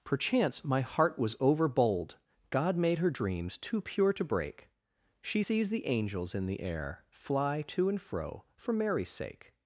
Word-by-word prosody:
Perchance 210 - +1
my 135 -4 +2
heart 160 +5 +2
was 110 -3 0
overbold, 130 - +3 0.3
God 170 +8 +2
made 170 -1 +2
her 180 +1 +4
dreams 95 - -3
too 220 -3 -3
pure 195 +1 +3
to - - -2
break, - - -4 0.5
She 215 -1 0
sees 220 0 +1
the 225 +1 -2
angels 100 -8 -1
in 95 -1 -2
the 95 +1 -4
air 80 -6 -6
Fly 140 +2 -1
to 185 +5 0
and 200 0 -2
fro - - -7
for 235 - -3
Mary's 220 -2 0
sake. - - -7
145 Hz, 170 wpm, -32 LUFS, -, 0.5 s, her